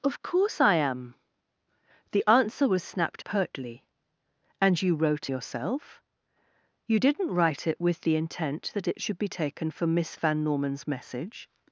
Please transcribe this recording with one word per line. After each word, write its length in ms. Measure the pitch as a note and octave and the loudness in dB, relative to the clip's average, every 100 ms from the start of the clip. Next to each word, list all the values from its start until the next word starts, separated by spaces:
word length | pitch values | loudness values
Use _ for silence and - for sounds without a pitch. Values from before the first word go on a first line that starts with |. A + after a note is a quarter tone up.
"Of 200 | C#4+ - | -2 -4
course 360 | - F4+ G4+ - | -2 2 2 4
I 160 | A#3+ | 4
am!" 400 | E3+ C#3+ B2+ B2 - _ _ _ _ _ _ _ _ _ | 4 2 -2 -10 -16 _ _ _ _ _ _ _ _ _
The 120 | G#3 - | 0 4
answer 400 | A#3+ A3+ - C4 | 4 4 0 2
was 160 | F#3 | 2
snapped 400 | - G3 F3 - | 0 -2 -2 -4
pertly. 640 | - G3+ F#3 - B2+ A#2 _ _ _ _ _ _ _ _ | -4 -2 -2 -6 -10 -10 _ _ _ _ _ _ _ _
"And 200 | F#3+ F3 | 2 4
you 120 | F#3 | 2
wrote 360 | D#3 D3+ D3+ - | 2 2 0 -2
yourself? 760 | C3 - B2 C#3 C4+ - - _ _ _ _ _ _ _ _ - | -6 -6 -6 -4 -4 -6 -20 _ _ _ _ _ _ _ _ -2
You 140 | A3 | 2
didn't 340 | B3+ D4 E4+ | 2 2 0
write 320 | F3+ E3 D3 E3+ | 2 2 2 -4
it 140 | - | 0
with 220 | F3 E3+ | 0 0
the 140 | D#3+ D#3 | 0 0
intent 560 | D#3+ - D#3 D3 - | 0 -4 -4 -4 -6
that 140 | G#3 F3+ | -4 -4
it 140 | - | -4
should 160 | - F#3+ | -6 -4
be 100 | G3+ | -4
taken 440 | - D3+ - D#3 | -2 -4 -2 -6
for 140 | - E3 | -2 0
Miss 300 | E3+ E3+ - | 2 0 -2
Van 280 | D#3+ D3+ | 0 0
Norman's 420 | D3+ C#3+ C#3 C#3 - | 0 0 -2 -4 -4
message?" 640 | B2+ - B2 F#3 - - _ _ | -6 -6 -8 -8 -12 -20 _ _